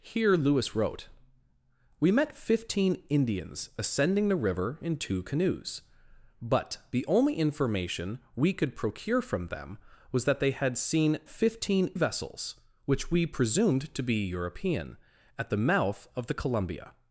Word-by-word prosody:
Here, 220 Hz, -4 st, +3 dB
Lewis 140 Hz, -, +2 dB
wrote, 110 Hz, -1 st, -2 dB, 0.9 s
"we 160 Hz, +5 st, +5 dB
met 290 Hz, +7 st, +2 dB
fifteen 210 Hz, -5 st, +1 dB
Indians 130 Hz, -10 st, -1 dB
ascending 195 Hz, +9 st, +3 dB
the 190 Hz, -4 st, +1 dB
river 95 Hz, -, -1 dB
in 165 Hz, -2 st, -2 dB
two 95 Hz, -10 st, -3 dB
canoes; 160 Hz, -, -2 dB, 0.6 s
but -, -, -1 dB
the 125 Hz, +1 st, -1 dB
only 240 Hz, -, +4 dB
information 110 Hz, -, -1 dB, 0.2 s
we 155 Hz, +10 st, +3 dB
could 155 Hz, -8 st, -2 dB
procure 215 Hz, -, -1 dB
from 90 Hz, -, -4 dB
them -, -, -10 dB, 0.3 s
was 125 Hz, -2 st, +2 dB
that 140 Hz, -2 st, +3 dB
they 135 Hz, -1 st, +3 dB
had 130 Hz, -2 st, -1 dB
seen 155 Hz, +4 st, +3 dB
fifteen 205 Hz, -5 st, +1 dB
vessels, 170 Hz, -5 st, -2 dB, 0.3 s
which 135 Hz, -1 st, 0 dB
we 170 Hz, 0 st, +3 dB
presumed 135 Hz, 0 st, +2 dB
to 135 Hz, -, -2 dB
be 110 Hz, -5 st, 0 dB
European, 90 Hz, -, -4 dB, 0.4 s
at -, -, -4 dB
the -, -, 0 dB
mouth 100 Hz, +1 st, +1 dB
of 125 Hz, -2 st, -5 dB
the -, -, -2 dB
Columbia." 105 Hz, -, -4 dB
140 Hz, 145 wpm, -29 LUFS, 110-180 Hz, 0.9 s, we